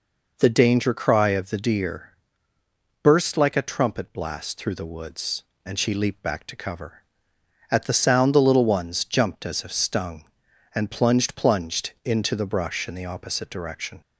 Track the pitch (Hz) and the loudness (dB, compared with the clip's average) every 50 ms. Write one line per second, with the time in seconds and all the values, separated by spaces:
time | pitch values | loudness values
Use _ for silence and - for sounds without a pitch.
0 | _ _ _ _ _ _ _ _ - 123 113 - 123 120 120 123 - 131 113 - | _ _ _ _ _ _ _ _ 4 4 6 6 6 6 6 2 2 0 -2 0
1 | - - 120 107 107 104 98 98 95 - - 101 107 120 110 101 95 85 82 82 | 2 2 4 4 4 2 2 0 -2 -4 -6 -4 -2 -2 0 0 -2 -4 -6 -8
2 | - - _ _ _ _ _ _ _ _ _ _ _ _ _ _ _ _ _ _ | -14 -20 _ _ _ _ _ _ _ _ _ _ _ _ _ _ _ _ _ _
3 | _ 151 151 175 - - - 160 147 143 - 143 131 - - - 135 117 - - | _ 6 6 6 2 -2 0 2 2 2 2 -2 -4 -4 -2 0 0 0 0 -6
4 | 90 _ _ 95 82 78 78 76 - - - - - 110 92 - 85 82 82 80 | -12 _ _ -8 -8 -8 -8 -8 -8 -10 -10 -6 -6 -6 -6 -6 -8 -10 -10 -10
5 | 80 80 - - - - - - _ _ _ _ _ 95 98 - - - 104 101 | -12 -10 -10 -8 -6 -6 -6 -8 _ _ _ _ _ -8 -6 -4 -4 -2 -2 0
6 | 104 104 95 _ - 82 73 - _ - - - - 101 87 82 80 76 - - | -2 -2 -2 _ -6 -6 -6 -6 _ -16 -16 -10 -10 -10 -8 -8 -12 -16 -16 -20
7 | _ _ _ _ _ _ _ _ _ _ _ _ _ _ 120 113 - - 120 - | _ _ _ _ _ _ _ _ _ _ _ _ _ _ -2 -2 0 0 0 2
8 | - 143 127 127 127 135 139 147 135 135 131 127 120 113 104 92 85 85 87 - | 4 4 4 4 4 6 6 6 6 6 6 4 4 4 2 0 -2 -6 -6 -6
9 | - _ - 135 117 95 80 _ - 87 78 - - 87 - - - - - 104 | -6 _ 0 0 0 0 -2 _ -10 -6 -6 -6 -6 -4 -2 -2 -2 0 -2 -4
10 | 90 87 82 80 - _ _ _ _ _ _ _ _ _ _ 117 107 101 - - | -4 -4 -10 -12 -18 _ _ _ _ _ _ _ _ _ _ -4 -4 -4 0 2
11 | 123 117 123 123 123 - - - - 131 107 95 82 80 - - - - _ _ | 4 4 4 4 2 -2 -6 2 2 2 2 2 -2 -4 -6 -8 -8 -8 _ _
12 | _ 127 113 110 101 - - 101 104 95 107 95 85 82 - - - - 87 90 | _ -2 -2 0 0 -2 -2 -2 -2 -2 -2 -2 -2 -4 -6 -8 -8 -8 -8 -8
13 | 92 90 90 92 - - - - 90 _ - 95 85 82 80 _ - - 90 80 | -8 -8 -8 -10 -6 -6 -6 -6 -6 _ -10 -8 -8 -8 -8 _ -10 -12 -12 -16
14 | _ _ _ | _ _ _